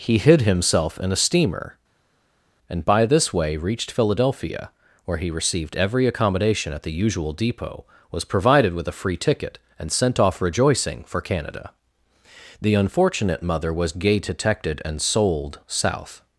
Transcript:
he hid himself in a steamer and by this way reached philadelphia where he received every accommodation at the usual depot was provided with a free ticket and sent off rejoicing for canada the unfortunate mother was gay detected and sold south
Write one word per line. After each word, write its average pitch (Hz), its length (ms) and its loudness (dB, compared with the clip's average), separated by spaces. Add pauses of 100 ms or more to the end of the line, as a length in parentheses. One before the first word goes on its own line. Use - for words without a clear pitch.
he 113 140 2
hid 151 240 6
himself 90 580 0
in 92 120 -4
a 95 40 0
steamer - 640 -2 (920)
and 85 160 -4
by 107 200 6
this 151 280 2
way 78 220 0
reached 90 380 -6
philadelphia 113 760 0 (340)
where 85 140 -4
he 85 120 -4
received 80 460 -4
every 104 280 2
accommodation 104 680 0
at - 100 -8
the 82 80 -8
usual 87 400 -2
depot - 540 -6 (260)
was 85 140 -6
provided 107 480 4
with 85 160 -4
a - 20 -4
free 90 260 -4
ticket - 400 -2 (220)
and 78 140 -6
sent 127 260 0
off 98 220 2
rejoicing 92 640 0
for - 160 -6
canada - 500 -8 (880)
the 104 140 2
unfortunate 101 680 2
mother 82 320 -2
was 82 200 -2
gay 98 260 2
detected 90 680 -4
and 78 160 -6
sold 80 640 0
south - 600 -6 (140)